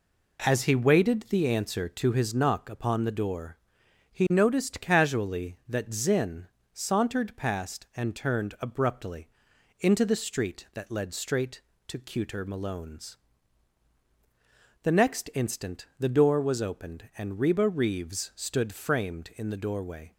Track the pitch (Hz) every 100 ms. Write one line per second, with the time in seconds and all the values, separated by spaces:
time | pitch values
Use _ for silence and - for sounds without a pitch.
0 | _ _ _ - 135 131 - 131 123 160
1 | 196 226 - 196 143 113 104 - 87 -
2 | 127 120 110 120 143 98 - 104 120 113
3 | 113 110 101 90 82 - _ _ _ _
4 | _ - 185 180 220 269 - - - 175
5 | 151 127 101 92 90 90 - 123 117 107
6 | 139 202 101 82 92 _ _ - - 196
7 | 233 254 214 - 131 101 90 - - -
8 | 117 107 139 117 104 - 123 123 131 123
9 | 95 82 - _ _ _ _ _ 185 202
10 | 214 214 - - 101 - - - 101 110
11 | 95 - - 131 127 - _ _ - 131
12 | - 120 104 104 95 95 98 90 80 78
13 | - - _ _ _ _ _ _ _ _
14 | _ _ _ _ _ _ _ _ 160 170
15 | 254 - - 139 117 - 95 87 - _
16 | 131 127 147 147 139 123 104 90 87 85
17 | - - 101 98 143 175 214 165 117 92
18 | 82 101 - - - 135 110 - - 143
19 | 95 85 82 - 107 101 104 101 90 82
20 | 78